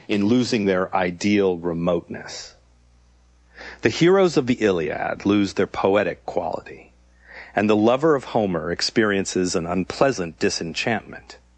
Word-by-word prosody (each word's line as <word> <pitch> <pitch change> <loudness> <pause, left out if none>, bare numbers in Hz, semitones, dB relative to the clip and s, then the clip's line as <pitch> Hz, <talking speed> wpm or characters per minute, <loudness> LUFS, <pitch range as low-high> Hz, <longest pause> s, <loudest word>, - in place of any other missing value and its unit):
In 100 -1 0
losing 120 -2 +1
their 95 -1 0
ideal 95 +1 +1
remoteness, 85 -3 -5 1.3
the - - +3
heroes 180 0 +4
of 145 -5 +2
the 125 - +1
Iliad 95 -6 -2
lose 100 -1 +2
their - - 0
poetic - - 0
quality, - - -8 0.6
and 105 +1 +1
the 110 - +5
lover 125 +9 +4
of 135 - -4
Homer 90 -8 -2
experiences 95 -2 0
an 85 - -4
unpleasant 90 - -2
disenchantment. 80 -1 -4
100 Hz, 120 wpm, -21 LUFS, 90-120 Hz, 1.3 s, the